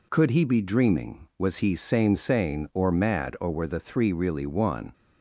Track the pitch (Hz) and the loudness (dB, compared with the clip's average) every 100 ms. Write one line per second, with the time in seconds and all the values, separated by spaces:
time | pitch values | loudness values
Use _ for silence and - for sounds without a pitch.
0 | _ - 151 139 147 117 95 110 120 78 | _ 2 4 4 4 2 2 2 4 2
1 | 57 50 - _ 92 - 104 85 - 120 | -2 -14 -20 _ -2 0 -2 -2 0 2
2 | 107 95 - 123 82 73 73 92 92 87 | 2 2 0 0 0 -4 -4 -2 0 2
3 | 107 92 65 - 87 78 82 80 - 135 | 0 -2 -6 -6 -4 -4 -4 -6 -4 0
4 | 113 85 90 76 71 80 107 60 - - | 0 0 -2 -2 -4 -2 -2 -2 -8 -16
5 | _ _ | _ _